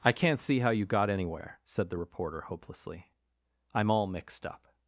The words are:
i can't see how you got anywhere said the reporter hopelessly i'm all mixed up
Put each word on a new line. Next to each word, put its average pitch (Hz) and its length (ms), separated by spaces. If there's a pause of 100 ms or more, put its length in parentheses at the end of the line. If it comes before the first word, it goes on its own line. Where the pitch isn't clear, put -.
i 123 80
can't 156 280
see 135 200
how 120 120
you 107 140
got 101 240
anywhere 87 540
said 95 260
the 90 80
reporter 85 460
hopelessly - 720 (600)
i'm 107 180
all 107 160
mixed - 380
up - 240 (180)